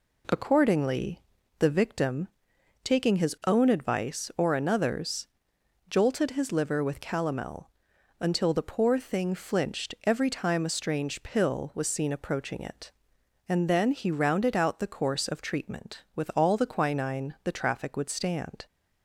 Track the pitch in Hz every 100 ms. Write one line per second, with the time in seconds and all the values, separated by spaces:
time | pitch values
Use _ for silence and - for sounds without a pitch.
0 | _ _ - 175 - 285 262 165 135 127
1 | 196 170 _ _ _ _ 156 151 226 -
2 | 135 131 185 _ _ _ _ _ - 262
3 | 254 190 160 - - 220 254 185 139 113
4 | 117 - - - 170 139 147 220 139 -
5 | 165 - - _ _ _ _ _ _ 190
6 | 226 262 302 262 - 160 147 147 139 139
7 | - 170 165 131 - 76 - _ _ _
8 | _ _ 170 170 175 160 - - 226 254
9 | - 190 185 185 - 196 135 - - -
10 | - 233 269 - 180 170 160 - - 151
11 | 143 - - 226 165 131 143 - 151 -
12 | 147 143 - 139 - - - - - _
13 | _ _ _ _ - 175 170 175 226 277
14 | 185 151 147 170 247 196 160 - 202 -
15 | 139 139 - 156 - - - 135 - -
16 | _ - 156 - 165 214 247 - 147 143
17 | 131 135 135 - - - 131 127 139 -
18 | 143 - 180 170 - - - _ _ _